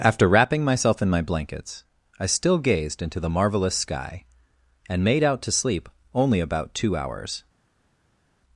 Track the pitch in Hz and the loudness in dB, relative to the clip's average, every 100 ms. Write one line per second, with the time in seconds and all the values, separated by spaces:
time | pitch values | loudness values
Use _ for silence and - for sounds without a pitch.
0 | 113 - 95 104 123 151 147 127 117 110 | 2 4 6 6 4 0 0 0 0 2
1 | 95 87 82 82 73 73 - - _ _ | 2 0 0 -4 -4 -12 -14 -18 _ _
2 | _ _ 98 - 170 180 131 87 76 - | _ _ -4 -2 0 2 2 0 0 -6
3 | 82 90 82 85 101 101 92 - - 71 | -8 -4 -2 0 0 2 0 -2 -6 -8
4 | 67 90 _ _ _ _ _ _ - 90 | -8 -14 _ _ _ _ _ _ -4 0
5 | 98 147 147 131 - - 131 87 - _ | 2 2 2 0 -2 -2 -2 -4 -6 _
6 | _ 123 139 98 80 82 - - 110 82 | _ 0 2 2 0 -4 -4 -4 -2 -2
7 | 67 52 - - _ _ _ _ _ _ | -4 -8 -10 -12 _ _ _ _ _ _
8 | _ _ _ _ _ | _ _ _ _ _